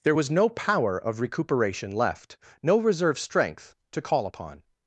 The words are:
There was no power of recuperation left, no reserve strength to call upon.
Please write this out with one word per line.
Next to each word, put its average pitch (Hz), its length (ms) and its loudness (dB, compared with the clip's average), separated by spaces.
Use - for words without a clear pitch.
There 151 120 4
was 147 160 2
no 190 180 4
power 151 500 0
of 110 220 -4
recuperation 117 720 -2
left, 104 460 -4
no 190 160 4
reserve 180 400 2
strength - 560 -2
to - 80 -6
call 127 280 -2
upon. 85 360 -12